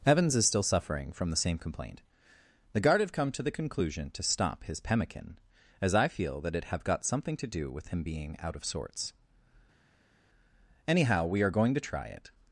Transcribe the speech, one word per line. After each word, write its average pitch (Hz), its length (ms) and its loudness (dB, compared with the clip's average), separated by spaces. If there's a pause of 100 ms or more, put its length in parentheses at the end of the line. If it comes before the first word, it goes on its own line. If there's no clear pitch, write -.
Evans 160 320 6
is 113 120 6
still 101 160 4
suffering 73 480 0
from 87 180 -2
the 80 60 -2
same 85 240 0
complaint: 67 420 -8 (720)
the 107 60 2
guard 160 220 4
have 190 100 0
come 139 220 -2
to - 100 -6
the 143 80 -2
conclusion 82 580 -4
to - 140 -10
stop - 400 -2
his - 160 -6
pemmican, - 580 -2 (420)
as 95 140 2
I 113 140 6
feel 73 340 -4
that 82 140 -2
it 82 100 -2
have - 180 -4
got - 220 0
something 147 320 -2
to - 100 -8
do 78 240 -4
with 69 180 -10
him 85 160 -4
being 78 360 -6
out 82 180 -6
of - 80 -10
sorts. - 500 -8 (1700)
Anyhow 120 400 4
we 101 160 2
are 95 80 4
going 113 240 4
to 147 40 0
try 64 260 -6
it. 50 260 -16 (200)